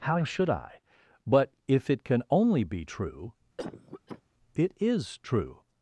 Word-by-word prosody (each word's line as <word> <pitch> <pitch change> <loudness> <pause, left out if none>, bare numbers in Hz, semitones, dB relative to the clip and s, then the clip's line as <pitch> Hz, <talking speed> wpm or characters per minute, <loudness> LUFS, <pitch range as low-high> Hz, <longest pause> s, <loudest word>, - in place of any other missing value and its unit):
How 165 +2 +1
should 185 +3 0
I? - - -4 0.4
But 135 0 +5 0.2
if 135 0 +2
it 135 -5 +1
can 125 -1 +1
only 215 +3 +5
be 90 -6 -8
true" - - -9 1.2
"It 175 +5 +1
is 220 -2 -1
true." 65 - -4
155 Hz, 135 wpm, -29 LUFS, 130-185 Hz, 1.2 s, But